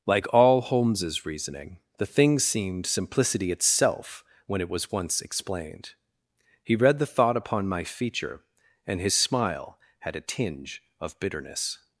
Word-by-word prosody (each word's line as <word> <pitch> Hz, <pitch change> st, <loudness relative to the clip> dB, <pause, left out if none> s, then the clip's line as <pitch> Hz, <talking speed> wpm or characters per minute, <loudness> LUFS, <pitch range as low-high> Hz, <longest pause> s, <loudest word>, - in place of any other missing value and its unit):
Like 100 Hz, +2 st, +1 dB
all 125 Hz, +2 st, +8 dB
Holmes's 110 Hz, -, -1 dB
reasoning 75 Hz, +2 st, -9 dB, 0.2 s
the 105 Hz, -, -2 dB
thing 145 Hz, +4 st, +4 dB
seemed 95 Hz, -7 st, 0 dB
simplicity 90 Hz, -2 st, 0 dB
itself 90 Hz, -, +2 dB, 0.2 s
when 100 Hz, -1 st, -3 dB
it 90 Hz, -2 st, -5 dB
was -, -, -4 dB
once -, -, -1 dB
explained. 85 Hz, -5 st, -7 dB, 0.7 s
He 115 Hz, -, +1 dB
read 135 Hz, +5 st, +5 dB
the 150 Hz, -, 0 dB
thought 120 Hz, -4 st, +2 dB
upon 110 Hz, -4 st, -3 dB
my 90 Hz, -2 st, -3 dB
feature, 115 Hz, +7 st, -6 dB, 0.5 s
and 95 Hz, -2 st, -4 dB
his 100 Hz, +1 st, 0 dB
smile -, -, +1 dB, 0.2 s
had -, -, -8 dB
a -, -, -8 dB
tinge 70 Hz, -2 st, -7 dB, 0.2 s
of -, -, -10 dB
bitterness. -, -, -5 dB
100 Hz, 145 wpm, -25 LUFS, 85-120 Hz, 0.7 s, all